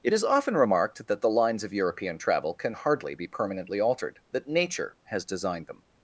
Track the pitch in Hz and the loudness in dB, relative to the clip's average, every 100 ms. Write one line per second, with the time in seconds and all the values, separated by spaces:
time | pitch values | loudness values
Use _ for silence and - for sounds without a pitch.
0 | 123 214 226 277 277 180 117 90 - - | 2 2 4 2 2 4 6 6 2 -2
1 | 113 104 113 110 113 110 101 101 92 - | -4 0 4 4 2 0 -4 0 0 0
2 | 95 82 - 78 73 87 120 110 151 147 | -6 -2 0 2 0 -4 -6 -2 0 0
3 | 73 76 87 - 101 95 90 101 110 127 | -2 -8 -10 -4 -4 -4 -4 0 0 0
4 | 64 - _ 131 139 160 175 - 71 _ | -4 -10 _ -6 0 -2 0 -4 -8 _
5 | - 104 - 92 92 87 78 - _ _ | -6 -6 -4 -4 -4 -4 -10 -18 _ _